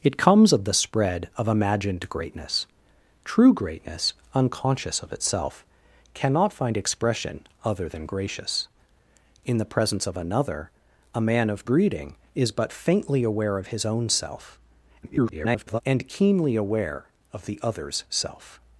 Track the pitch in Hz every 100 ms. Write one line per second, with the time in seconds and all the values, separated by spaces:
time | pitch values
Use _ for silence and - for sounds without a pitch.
0 | 143 - - 208 214 120 101 - - 110
1 | 98 87 87 - 110 107 101 104 101 90
2 | - - - - - - - _ _ _
3 | _ _ - - 254 - 87 80 - 82
4 | - - _ 131 127 - 135 131 - -
5 | - - - 92 69 - _ _ _ _
6 | _ - 139 147 202 - 127 107 - -
7 | 117 117 - 76 - _ 113 98 82 78
8 | 78 98 98 - 101 - - _ _ _
9 | _ _ _ _ - 117 107 - 110 98
10 | - 87 85 110 135 76 - _ _ _
11 | _ 117 110 117 110 101 - 139 202 85
12 | 71 - _ - 120 - 110 - - 190
13 | - 139 117 107 107 98 95 110 110 113
14 | 113 - - - - - _ _ _ _
15 | - - 117 78 80 101 - 113 - 131
16 | - - 196 196 151 113 101 110 87 71
17 | - _ _ 104 - 101 117 92 71 -
18 | - - - - - - _